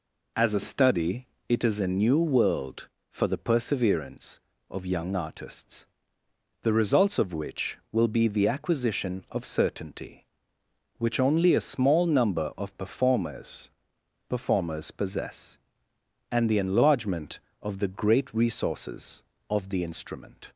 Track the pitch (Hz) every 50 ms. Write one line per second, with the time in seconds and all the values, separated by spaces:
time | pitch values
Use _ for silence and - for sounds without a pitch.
0 | _ _ _ _ _ _ _ 117 117 107 104 101 - - - - 135 131 107 87
1 | 82 85 101 123 - _ _ _ _ _ 120 113 - 117 101 104 98 92 92 95
2 | 104 117 135 160 170 160 135 123 110 98 87 76 67 67 64 - - _ _ _
3 | _ _ _ - 113 92 92 - _ - 117 117 - - 143 127 123 107 92 80
4 | 73 67 67 - - - - - _ _ _ _ _ _ - 95 90 90 90 85
5 | 85 90 98 92 80 80 - - - - - - - _ - - - _ _ _
6 | _ _ _ _ _ _ _ _ _ _ _ _ _ 117 107 113 110 98 123 156
7 | 196 196 - - 107 90 90 78 76 69 - - - - - _ _ _ - 110
8 | 117 113 110 117 117 110 101 104 98 104 123 143 - - 170 135 123 113 104 -
9 | - 92 92 95 - _ - 120 - - - - 104 87 - - 85 76 71 -
10 | 69 67 65 - _ _ _ _ _ _ _ _ _ _ _ _ _ _ _ _
11 | 117 113 - - 127 135 151 165 170 180 151 113 - - - - 127 135 151 170
12 | 180 175 156 135 120 107 90 82 78 73 - - 101 95 _ - 95 - - -
13 | 127 127 127 110 87 78 69 58 - - - - - - _ _ _ _ _ _
14 | _ _ _ _ _ _ 127 120 - - 113 98 87 82 78 78 - - - -
15 | 104 95 101 95 - - - - - - - _ _ _ _ _ _ _ _ _
16 | _ _ _ _ _ _ 120 120 117 110 110 101 95 95 95 110 135 151 147 120
17 | - 104 90 82 76 73 - - _ _ _ _ - 104 101 95 101 95 95 -
18 | 107 104 113 131 135 - - 113 117 120 - - - 85 78 - - - 58 52
19 | - - - - _ _ _ _ _ _ 104 104 95 98 98 92 87 82 85 -
20 | - - - 67 60 57 - _ - - _